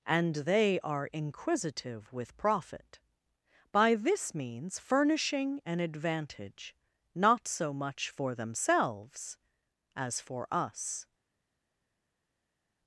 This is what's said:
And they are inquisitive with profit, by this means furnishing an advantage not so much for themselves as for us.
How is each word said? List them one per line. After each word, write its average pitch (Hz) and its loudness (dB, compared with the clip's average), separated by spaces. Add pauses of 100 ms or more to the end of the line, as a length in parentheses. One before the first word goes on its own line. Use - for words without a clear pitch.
And 165 2
they 185 2
are 143 -2
inquisitive 151 -4
with 123 -8
profit, - -2 (720)
by 226 8
this 269 0
means 127 -6
furnishing 277 2
an 170 -2
advantage 156 -4 (400)
not 208 4
so 151 -4
much 139 -6
for 127 -2
themselves 117 -2 (600)
as 127 -4
for 123 -8
us. - -4 (1800)